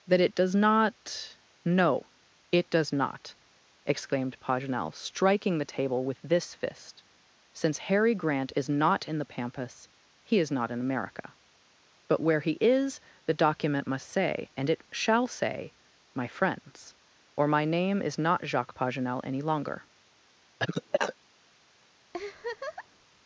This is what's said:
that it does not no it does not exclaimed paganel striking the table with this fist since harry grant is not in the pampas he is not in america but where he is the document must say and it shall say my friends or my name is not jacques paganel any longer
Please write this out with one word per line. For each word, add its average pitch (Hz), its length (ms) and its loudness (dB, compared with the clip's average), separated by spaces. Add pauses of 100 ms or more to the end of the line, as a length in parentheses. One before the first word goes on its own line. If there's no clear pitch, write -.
that 180 140 6
it - 140 2
does 185 200 2
not 214 800 2 (260)
no 175 440 2 (440)
it 175 200 2
does 160 200 2
not - 440 -2 (500)
exclaimed 131 540 -2
paganel 127 560 -4
striking 190 640 0
the 147 120 -4
table 131 340 -2
with 131 180 -4
this 170 320 0
fist - 500 -10 (480)
since - 380 -2
harry 214 240 4
grant 147 420 -2
is 143 140 0
not 151 400 2
in 156 80 -4
the 143 100 -4
pampas - 640 -8 (340)
he 214 160 2
is 151 100 0
not 123 220 -2
in 120 80 -4
america 127 540 -4 (760)
but - 140 2
where 156 180 2
he 156 220 -2
is 262 400 2 (240)
the 160 80 0
document 151 540 2
must 131 200 -4
say - 480 -2
and 135 140 -2
it 160 200 0
shall 233 380 0
say - 460 -6 (400)
my 127 140 -4
friends - 680 -6 (400)
or 147 100 2
my 151 200 2
name 185 360 0
is 147 160 -4
not 160 280 0
jacques 135 300 -4
paganel 127 500 -2
any 131 160 -4
longer 151 420 -4 (3500)